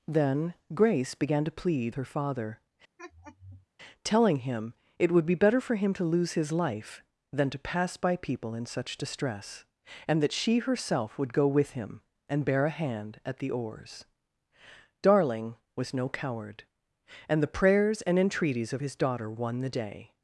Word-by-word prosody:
Then 155 +1 +1 0.2
Grace 155 - +3
began 150 0 +1
to 165 - -3
plead 135 -12 -2
her 135 -2 -5
father, 125 -6 -5 1.4
telling 210 - +5
him 120 -3 -6 0.2
it 175 - +4
would 170 -2 +5
be 180 - +4
better 210 +8 +6
for 250 -2 -1
him 200 -2 +1
to 180 - -2
lose 170 +1 +1
his 160 -2 -1
life 155 -11 -3 0.3
than 140 -1 +1
to 140 - -8
pass 180 +5 -2
by 180 -1 +1
people 120 -8 -6
in 120 +1 -7
such 125 +1 -6
distress, 135 -7 -6 0.4
and 155 0 +2
that 145 - +2
she 235 0 +3
herself 180 - -2
would 135 -4 -3
go 145 -2 +4
with 145 0 +3
him 110 -3 -10 0.3
and 145 0 0
bear 135 0 +3
a 155 - +2
hand 115 -9 -6
at 130 0 -7
the 135 - -4
oars. 115 -3 -8 1.0
Darling 120 - +4 0.2
was 130 +2 -5
no 130 -1 -2
coward, 115 -7 -7 0.6
and 155 0 +3
the 150 - 0
prayers 205 +3 +5
and 175 +1 +3
entreaties 140 - +1
of 135 - -4
his 140 -2 -6
daughter 125 -8 -1
won 120 +2 -4
the 130 +1 -3
day. 120 -6 -7
145 Hz, 170 wpm, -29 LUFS, 120-175 Hz, 1.4 s, better